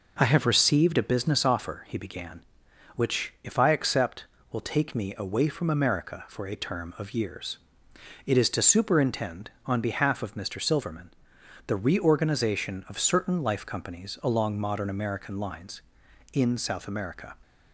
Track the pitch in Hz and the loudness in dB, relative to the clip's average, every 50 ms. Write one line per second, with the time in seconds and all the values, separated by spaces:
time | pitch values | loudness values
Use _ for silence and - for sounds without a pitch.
0 | _ _ _ - 139 110 143 139 - 120 110 - - - 147 147 160 175 160 135 | _ _ _ 2 4 6 6 4 4 4 4 4 4 4 4 6 4 4 4 2
1 | 107 - 123 123 - 160 147 - - 135 123 - - - - - - - - 98 | 2 2 0 0 2 0 0 2 2 2 2 2 0 -6 -10 -10 -10 -10 -8 -8
2 | 95 95 - 92 87 85 - 87 - _ _ _ _ _ _ _ - - - - | -8 -8 -10 -10 -10 -10 -14 -16 -20 _ _ _ _ _ _ _ -20 -14 -2 -2
3 | 120 113 - - - - _ _ - 120 - 123 123 147 156 151 - - - 139 | -2 0 0 -6 -6 -8 _ _ -14 -4 2 4 4 4 4 2 0 0 2 2
4 | 127 - - - - _ _ _ _ _ - 113 - - - 151 156 - - 120 | 2 2 -2 -12 -20 _ _ _ _ _ -8 -8 -6 0 0 0 0 0 -2 -4
5 | 101 95 - - 101 95 95 117 147 156 - - 175 165 151 147 143 127 104 85 | -4 -4 -4 -6 -6 -2 0 2 2 0 0 -2 -2 0 2 2 2 2 2 0
6 | - - - - - - - - 101 95 104 - - - 92 85 85 85 - - | -4 -8 -12 -12 -12 -14 -10 -8 -6 -6 -6 -8 -6 -8 -6 -8 -8 -10 -8 -8
7 | 104 101 - 117 107 90 - - - - - _ _ _ _ _ _ - - - | -10 -4 -2 -4 -4 -4 -6 -10 -10 -10 -12 _ _ _ _ _ _ -20 -20 -20
8 | - - - - - - 131 127 117 - - 120 101 - - 214 220 - 185 156 | -20 -20 -20 -14 -2 4 4 4 4 4 2 4 4 6 6 6 4 6 4 4
9 | 139 131 - - 117 90 82 90 104 - _ _ _ - 127 117 110 117 - - | 4 2 0 -2 -6 -6 -6 -10 -14 -16 _ _ _ -2 0 0 0 -2 0 2
10 | 143 139 127 - 120 101 - - 107 - - - - - 160 147 - - 80 78 | 2 2 2 0 -4 -8 -6 -8 -8 -8 -8 -6 0 0 0 0 0 -4 -10 -10
11 | 87 - - _ - _ _ - - - - - - - 113 98 101 131 175 214 | -16 -18 -20 _ -20 _ _ -20 -20 -20 -20 -18 -4 -4 -2 2 2 2 2 4
12 | - 160 156 143 165 156 151 127 123 110 104 - - - 98 95 - - 107 - | 6 4 4 4 2 0 0 0 0 0 0 -2 -4 -6 -6 -8 -10 -10 -6 -2
13 | - - - 180 - - 180 175 143 113 104 - - - - 92 - - 87 85 | 0 2 2 2 2 2 -2 0 0 0 -2 -2 -4 -8 -8 -8 -8 -10 -12 -10
14 | 92 101 - - - 135 113 113 107 107 104 104 104 104 104 104 101 101 98 98 | -12 -12 -12 -4 -2 0 2 2 2 0 0 -2 -2 -2 -2 -2 -4 -4 -4 -4
15 | 107 101 98 98 - - 98 98 104 95 80 82 92 101 - - - _ _ _ | -4 -4 -4 -6 -8 -8 -8 -6 -6 -6 -8 -12 -14 -16 -18 -18 -18 _ _ _
16 | _ - - - - - - 143 127 120 123 117 - - 104 90 - - 101 104 | _ -20 -20 -20 -20 -4 0 2 2 2 0 -2 -4 -6 -6 -6 -6 -8 -6 -6
17 | 98 87 80 - - - - _ - _ _ _ _ _ | -6 -8 -10 -12 -16 -16 -18 _ -20 _ _ _ _ _